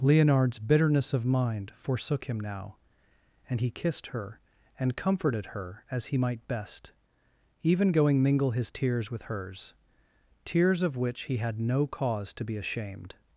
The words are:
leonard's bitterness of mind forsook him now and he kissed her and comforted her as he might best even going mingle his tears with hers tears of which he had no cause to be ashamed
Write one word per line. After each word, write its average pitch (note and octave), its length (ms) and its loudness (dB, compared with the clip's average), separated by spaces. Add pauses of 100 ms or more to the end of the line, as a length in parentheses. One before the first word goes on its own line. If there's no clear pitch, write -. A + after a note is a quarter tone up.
leonard's C#3 540 6
bitterness D3 560 2
of A#2+ 140 0
mind A#2+ 480 0
forsook - 500 -4
him A#2 140 -4
now G2+ 380 -8 (720)
and A#2 140 -2
he B2 100 0
kissed - 380 -6
her G#2+ 320 -8 (380)
and C3 180 0
comforted D3+ 520 0
her F#2+ 440 -10
as B2 140 -4
he C#3 100 -4
might B2 320 -2
best - 460 -10 (720)
even F3+ 280 4
going D3 300 4
mingle C#3 300 4
his A#2 180 -2
tears B2 400 -2
with A#2 140 -8
hers F#2+ 500 -10 (720)
tears F3+ 380 2
of C#3 140 -2
which B2 240 -2
he B2+ 160 -2
had A2+ 220 -2
no C3 280 2
cause A2 440 -4
to - 120 -8
be G#2+ 140 -4
ashamed G2 580 -8 (200)